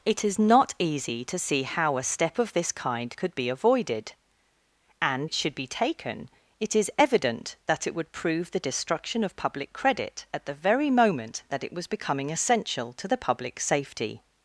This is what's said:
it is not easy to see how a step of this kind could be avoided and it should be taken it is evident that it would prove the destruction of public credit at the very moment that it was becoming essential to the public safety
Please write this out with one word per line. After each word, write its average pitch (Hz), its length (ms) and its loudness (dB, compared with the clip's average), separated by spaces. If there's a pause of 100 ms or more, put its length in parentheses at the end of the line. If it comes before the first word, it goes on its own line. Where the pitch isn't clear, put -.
it 202 220 0
is 202 140 0
not 226 400 6
easy 135 460 -2
to - 120 -6
see 147 260 0
how 151 340 0
a 127 60 -2
step - 360 0
of 233 140 0
this 175 180 0
kind 120 440 -2
could - 200 -4
be 123 140 0
avoided 139 640 2 (880)
and 143 320 -2
it 160 80 -6
should - 220 -2
be 131 120 -8
taken 127 640 -4 (300)
it 220 180 -4
is 208 220 4
evident 156 680 2
that - 220 0
it - 80 -4
would 165 180 -6
prove 165 380 -2
the 156 100 -2
destruction - 640 -2
of - 120 -6
public - 360 -4
credit - 600 -2
at 147 100 -8
the 143 80 -6
very 220 380 2
moment 185 580 2
that 135 160 -4
it - 80 -10
was 170 140 -8
becoming 143 440 -2
essential 160 600 0
to - 160 -10
the 262 80 2
public - 420 -2
safety 120 640 -2 (240)